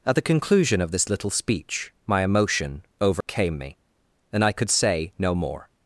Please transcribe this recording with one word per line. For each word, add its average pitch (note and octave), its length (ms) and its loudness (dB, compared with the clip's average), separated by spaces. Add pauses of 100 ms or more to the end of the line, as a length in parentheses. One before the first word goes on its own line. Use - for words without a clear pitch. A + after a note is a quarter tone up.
At B2+ 140 2
the D#3 60 2
conclusion D#3 600 2
of E2 120 -2
this - 160 -2
little G#2 220 -2
speech - 640 -4 (140)
my G2 160 2
emotion F#2+ 600 0 (180)
overcame F2+ 580 0
me C#2 180 -12 (540)
and G#2+ 140 2
I G#2+ 80 2
could - 160 -4
say F2 480 0
no F#2 180 0
more. D2 360 -6 (140)